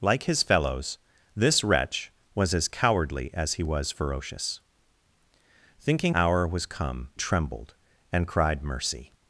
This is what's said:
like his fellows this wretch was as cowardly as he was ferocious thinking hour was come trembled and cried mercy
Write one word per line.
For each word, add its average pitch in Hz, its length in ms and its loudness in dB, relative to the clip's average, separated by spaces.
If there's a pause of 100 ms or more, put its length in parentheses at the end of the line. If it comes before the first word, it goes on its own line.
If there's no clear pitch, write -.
like 107 200 2
his 165 180 0
fellows 69 560 2 (380)
this 127 280 2
wretch 82 480 0 (220)
was 92 220 2
as 82 120 0
cowardly 78 680 0
as 80 180 -2
he - 100 -4
was 73 280 -2
ferocious - 680 -6 (1200)
thinking 160 360 0
hour 87 360 4
was 87 180 -2
come 64 480 -6
trembled 64 600 -2 (380)
and 87 160 0
cried 78 340 2
mercy 65 520 -6 (160)